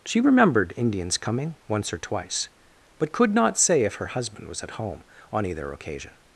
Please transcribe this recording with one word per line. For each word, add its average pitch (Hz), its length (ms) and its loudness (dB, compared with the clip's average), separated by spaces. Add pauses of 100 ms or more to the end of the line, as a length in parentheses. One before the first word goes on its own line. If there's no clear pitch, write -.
She - 160 0
remembered 220 580 6
Indians 101 400 0
coming 139 380 -4 (120)
once 107 260 -2
or 85 60 -8
twice, - 500 -6 (480)
but 156 140 -2
could 226 240 2
not 226 220 2
say 156 260 4
if 98 120 0
her - 120 -8
husband 113 400 -8
was 82 160 -10
at - 180 -10
home 92 220 -6 (280)
on 107 140 -2
either 78 260 -6
occasion. 71 400 -12 (240)